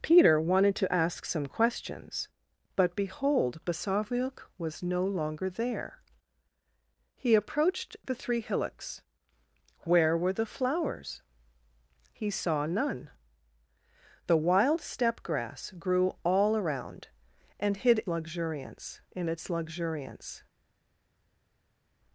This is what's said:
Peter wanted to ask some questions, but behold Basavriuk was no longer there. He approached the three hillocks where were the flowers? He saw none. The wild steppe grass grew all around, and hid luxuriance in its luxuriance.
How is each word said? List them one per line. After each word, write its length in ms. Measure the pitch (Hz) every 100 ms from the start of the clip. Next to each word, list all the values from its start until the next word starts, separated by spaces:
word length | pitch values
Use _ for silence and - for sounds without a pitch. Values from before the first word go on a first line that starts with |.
Peter 400 | - 349 196 156
wanted 340 | 160 185 202 196
to 160 | -
ask 320 | 180 165 -
some 200 | - 156
questions, 800 | 143 - 233 - - - - - - _ _ _ _
but 200 | - 180
behold 640 | - 196 - 277 285 127 160
Basavriuk 760 | - 165 - 196 214 247 262 - - -
was 240 | 165 -
no 240 | 175 180
longer 440 | 190 190 156 156 190
there. 500 | 185 240 196 - - _ _ _ _ _ _ _ _ _ _ _
He 200 | _ 247
approached 600 | 214 - - 330 - - -
the 100 | -
three 260 | 254 - 240
hillocks 600 | - 180 95 - - - _ _ _ _ _ _ _ _
where 320 | 165 175 160
were 180 | 165 180
the 120 | 190
flowers? 800 | 220 - 254 330 240 80 71 - _ _ _ _ _ _ _ _ _
He 160 | _ 208
saw 380 | 196 180 151 151
none. 420 | 185 277 135 147 - _ _ _ _ _ _ _ _ - - -
The 100 | 160
wild 420 | 160 185 262 320
steppe 440 | - - 233 226
grass 500 | - 143 117 131 -
grew 400 | 180 185 180 185 -
all 320 | 180 190 208
around, 520 | 220 175 135 - - - _ _ _ _ -
and 180 | 208 196
hid 280 | 247 220 -
luxuriance 960 | 165 160 165 165 151 135 - - - _
in 160 | 185 170
its 200 | 165 -
luxuriance. 920 | 170 160 160 165 160 135 107 - - - _ _ _ _ _ _ _ _ _ _ _ _ _ _ _ _